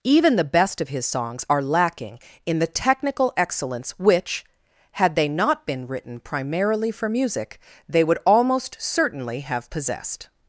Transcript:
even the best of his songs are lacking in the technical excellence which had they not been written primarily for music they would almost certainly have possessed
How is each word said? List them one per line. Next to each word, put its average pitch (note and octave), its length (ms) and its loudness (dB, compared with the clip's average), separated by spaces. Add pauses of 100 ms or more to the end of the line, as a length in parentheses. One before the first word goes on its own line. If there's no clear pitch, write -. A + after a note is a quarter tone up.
even D4 320 6
the F#3 80 2
best E3+ 380 2
of C3+ 80 -4
his C3 160 -4
songs A#2+ 440 -4
are C#3+ 120 2
lacking C3+ 580 -2 (260)
in E3 140 0
the E3 80 0
technical C4 680 -2
excellence B2+ 640 -4
which F#3 460 2 (460)
had E3+ 240 0
they D3+ 120 2
not F#3+ 380 0
been C3 220 -6
written B2 320 -8
primarily F#3+ 720 -2
for G#3+ 200 -4
music A3+ 500 -4 (280)
they E3 160 4
would E3 220 2
almost B3 540 2
certainly C#3 640 -4
have C3+ 280 -6
possessed - 600 -8 (180)